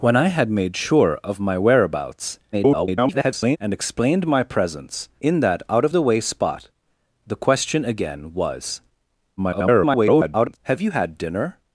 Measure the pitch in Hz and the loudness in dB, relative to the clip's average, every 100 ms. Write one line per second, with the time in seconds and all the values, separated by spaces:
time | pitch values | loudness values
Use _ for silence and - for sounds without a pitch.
0 | 120 123 180 165 113 104 92 - - 156 | 2 2 0 0 0 0 -2 -4 0 4
1 | 95 73 92 101 101 92 107 131 92 78 | 4 0 -6 -4 -2 0 4 4 2 -2
2 | 67 - - - _ 104 131 143 - 92 | -8 -12 -14 -14 _ 0 2 2 0 0
3 | 123 180 135 - 117 147 104 95 - - | 0 0 -2 0 -2 0 -4 -4 -6 -2
4 | 120 180 170 139 120 110 90 76 65 - | 0 0 2 0 0 -2 -2 -4 -12 -14
5 | - _ 143 175 110 87 - 113 147 175 | -14 _ -2 2 2 0 0 0 2 2
6 | 135 113 - - 90 71 - _ _ _ | 2 0 -2 -2 -4 -4 -14 _ _ _
7 | _ _ - 107 - 135 - 156 120 107 | _ _ -10 -4 0 0 0 -2 -2 -4
8 | 82 73 78 85 82 65 - - _ _ | -6 -6 -10 -4 -4 -4 -10 -12 _ _
9 | _ _ _ - 95 90 101 120 151 131 | _ _ _ -4 -2 0 4 4 4 4
10 | 104 151 156 113 120 - - 131 214 151 | 4 4 4 0 0 -2 -4 -2 0 -2
11 | 85 78 85 92 160 - _ | -4 -4 -6 -4 -6 -8 _